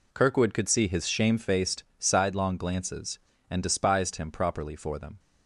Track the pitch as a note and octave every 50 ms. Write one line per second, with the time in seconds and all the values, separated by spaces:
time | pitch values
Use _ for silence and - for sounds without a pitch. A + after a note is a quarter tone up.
0 | _ _ _ - C3 C3+ - C3+ B2 G#2 - - G2+ - - A#2+ A2+ F2+ F#2 E2+
1 | - - - - A2 A2 A2+ A2 - - G2 F#2 F#2 - - - - _ _ _
2 | - - - F#2+ F#2+ G2 F#2 G2 F#2+ F#2+ F#2 F2 F2 F2 F2+ F#2 F2+ - - -
3 | - - - _ _ _ _ _ _ _ F#2 F2+ F2 F2+ - - - G2+ G2 F#2+
4 | F#2 F2 - - D#2+ D#2+ - - F#2 F2 - - D2+ D2+ D2+ - - D#2+ D2 C#2+
5 | C#2 D2 - - _ _ _ _ _